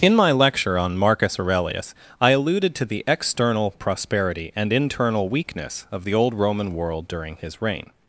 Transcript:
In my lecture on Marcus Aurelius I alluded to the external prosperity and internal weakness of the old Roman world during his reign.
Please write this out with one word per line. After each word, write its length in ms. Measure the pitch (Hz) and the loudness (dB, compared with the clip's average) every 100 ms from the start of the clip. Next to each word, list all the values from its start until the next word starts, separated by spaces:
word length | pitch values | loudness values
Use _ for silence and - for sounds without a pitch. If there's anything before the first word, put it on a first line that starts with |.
In 140 | 180 | 6
my 160 | 226 180 | 6 4
lecture 480 | 135 135 - 101 90 | 4 4 2 -2 0
on 180 | 90 92 | 0 2
Marcus 420 | 101 110 101 - | 2 4 0 0
Aurelius 540 | 92 92 85 - - - - - | 0 0 0 -6 -10 -20 -20 0
I 120 | 123 | 4
alluded 420 | 135 143 196 185 | 4 2 0 0
to 120 | - | -2
the 180 | 113 104 | -6 -4
external 640 | - 156 - - 120 110 104 | -2 -2 -2 0 0 2 -2
prosperity 800 | - - 92 - 107 92 85 80 | -2 -4 -4 -2 0 0 -4 -8
and 180 | 107 107 | -4 0
internal 560 | 120 143 - 120 110 95 | 0 0 0 0 0 -2
weakness 560 | 135 165 - 73 - - | -4 -4 -10 -10 -12 -10
of 140 | 95 | -8
the 100 | 95 | -2
old 180 | 107 120 | 2 2
Roman 400 | 110 101 104 101 | 2 0 0 -4
world 340 | 82 85 80 82 | -4 -4 -4 -6
during 300 | 85 80 78 | -8 -8 -10
his 240 | 82 - | -12 -6
reign. 300 | 110 90 - _ | -6 -6 -10 _